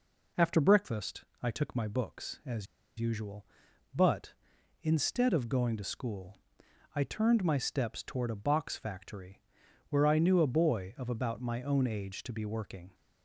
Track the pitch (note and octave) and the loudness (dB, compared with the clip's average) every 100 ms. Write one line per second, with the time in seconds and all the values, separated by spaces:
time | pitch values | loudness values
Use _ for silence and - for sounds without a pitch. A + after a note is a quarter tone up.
0 | _ _ _ - E3+ E3 D3 G3+ - A2 | _ _ _ 0 4 4 6 6 4 -6
1 | - - _ _ B2 - D3 B2+ A2 A2+ | -6 -12 _ _ -4 -2 -2 -2 -2 -2
2 | F#2+ - - - C3+ A#2 G2 _ _ - | -4 -8 -14 -12 -6 -6 -6 _ _ -4
3 | A#2 A2 G#2 G2+ - _ _ _ _ C3+ | -2 -2 -6 -10 -16 _ _ _ _ 2
4 | F3+ G2 - _ _ _ _ _ D#3 D#3 | 4 2 -6 _ _ _ _ _ 0 0
5 | - - B3 F3 A#2 B2+ A#2+ A2 G2 - | 0 0 2 2 0 0 0 -2 -6 -6
6 | B2 G2+ F#2 - _ _ _ _ _ D3 | -6 -6 -10 -18 _ _ _ _ _ -6
7 | C#3 - A3+ A#3 F3+ C#3+ - - A#2 - | -4 0 2 2 2 0 -2 -2 -2 -6
8 | - B2+ A#2+ G#2 C#3+ D3+ - - A2 F#2+ | -8 -4 -4 -2 0 0 -2 -8 -8 -8
9 | - G2+ F2+ G2 _ _ _ _ _ C#3+ | -10 -12 -12 -18 _ _ _ _ _ 2
10 | D3 D#3 E3+ F#3 D3 C#3 E3 A2 F#2 - | 4 4 4 4 4 4 2 0 -4 -8
11 | A#2+ A#2 A#2+ A2+ A#2+ A#2+ C3+ C#3 B2+ G#2+ | -6 -2 -2 -2 -4 -4 0 2 2 -2
12 | G2 - - A2 G#2+ A2 G2+ F#2 F2+ _ | -4 -8 -8 -4 -4 -4 -6 -10 -14 _
13 | _ _ | _ _